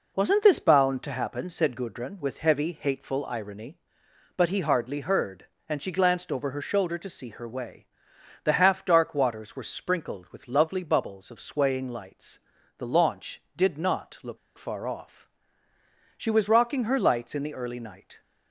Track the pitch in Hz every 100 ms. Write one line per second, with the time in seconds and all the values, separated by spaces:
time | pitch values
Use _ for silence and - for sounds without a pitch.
0 | _ - 208 415 403 277 - 143 135 131
1 | - 123 117 120 175 - 156 123 120 104
2 | 127 190 139 - 160 143 160 156 143 135
3 | - 139 123 120 104 101 117 - _ _
4 | _ _ _ - 170 196 156 131 120 143
5 | 135 190 104 92 - _ _ 151 190 165
6 | 185 180 - 135 135 143 - 202 180 170
7 | 185 - 123 - 120 127 113 - _ _
8 | _ _ - - - 147 185 185 - 165
9 | 160 143 127 110 107 - 120 - - 180
10 | 135 98 90 113 - 131 160 185 156 151
11 | 104 98 - 113 - - 139 131 131 117
12 | 98 _ - - _ _ _ _ 120 151
13 | 156 95 - - _ 151 185 147 180 123
14 | - - 123 110 _ - - 104 117 104
15 | - - _ _ _ _ _ _ _ _
16 | _ _ 233 220 190 226 240 269 220 262
17 | 175 120 - 147 147 131 123 123 113 95
18 | _ - _ _ _